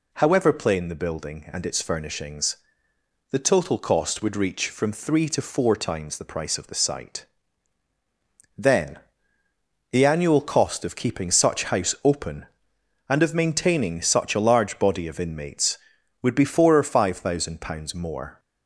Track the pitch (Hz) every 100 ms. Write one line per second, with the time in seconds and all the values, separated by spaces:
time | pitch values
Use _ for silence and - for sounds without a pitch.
0 | _ - 151 185 170 147 110 95 87 78
1 | 87 80 73 80 80 92 87 - - 82
2 | 78 - 76 73 - - _ _ _ _
3 | _ _ _ 139 - 185 175 113 - 87
4 | 76 - 110 101 95 - - - 107 101
5 | - 160 156 - - - 120 104 - 80
6 | 78 - - 82 78 - - - - 67
7 | 53 - _ _ _ _ _ _ _ _
8 | _ _ _ _ _ - 127 120 71 -
9 | _ _ _ _ _ _ _ _ _ 127
10 | 135 160 175 147 - 127 98 - 87 -
11 | 120 - 87 - 131 - - 104 92 -
12 | 139 143 82 73 - _ _ _ _ _
13 | - 143 160 165 165 156 185 165 95 85
14 | - - - 107 110 120 101 - 101 92
15 | 82 78 85 78 73 - - - _ _
16 | _ _ 123 120 143 - 165 151 - -
17 | 98 92 92 87 - 82 - 78 76 87
18 | 85 69 67 - _ _